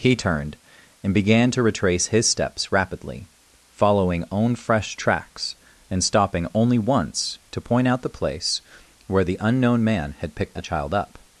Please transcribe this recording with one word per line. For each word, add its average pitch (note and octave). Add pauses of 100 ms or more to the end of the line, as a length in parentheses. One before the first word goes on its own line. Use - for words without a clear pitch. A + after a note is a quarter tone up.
He B2+
turned, D2+ (460)
and G2
began A2
to B2
retrace G2
his A2+
steps -
rapidly, - (420)
following F#2+
own A2+
fresh A2
tracks, - (360)
and F#2
stopping F#2
only A#2+
once G#2+ (140)
to -
point B2
out B2+
the -
place - (420)
where F#2+
the F2+
unknown A#2+
man F2+
had E2+
picked -
the F2+
child D2+
up. - (220)